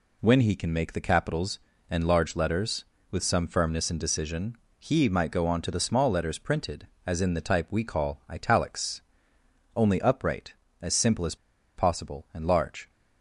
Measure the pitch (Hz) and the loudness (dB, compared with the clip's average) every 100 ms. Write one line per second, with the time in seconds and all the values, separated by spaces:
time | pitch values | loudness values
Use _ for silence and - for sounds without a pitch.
0 | _ _ 101 135 113 90 85 82 80 - | _ _ 4 6 4 2 0 0 -2 -4
1 | - 87 - 80 95 - _ _ _ 87 | 2 2 2 -4 -4 -6 _ _ _ -2
2 | 82 87 80 85 78 82 110 - - _ | 4 4 2 -2 -2 -2 -4 -8 -12 _
3 | _ 90 - 92 85 92 82 82 - 82 | _ -4 0 0 0 0 0 0 -4 -4
4 | 85 - 78 82 104 117 _ _ - 160 | -4 -4 -4 -6 -6 -10 _ _ -2 2
5 | 127 92 80 92 85 85 - 85 - 117 | 4 2 0 0 0 -2 -4 -4 0 2
6 | 139 87 80 - - 151 - 76 - _ | 2 0 -2 -6 -4 -4 -4 -12 -16 _
7 | - 87 92 82 - 92 82 104 113 - | -6 0 0 -2 0 0 2 -4 -2 -2
8 | 73 71 - 85 - 85 76 - - - | -2 -6 -12 -8 2 2 2 -6 -8 -10
9 | _ _ _ _ _ _ _ 117 107 92 | _ _ _ _ _ _ _ 0 2 4
10 | 113 135 87 60 - _ _ _ 87 - | 2 0 -4 -4 -10 _ _ _ -4 0
11 | 117 107 82 - _ _ _ - 90 - | 0 0 -2 -6 _ _ _ -2 -2 0
12 | - 69 - 82 80 87 69 - - _ | -10 -12 -12 -6 2 2 2 -8 -20 _
13 | _ _ | _ _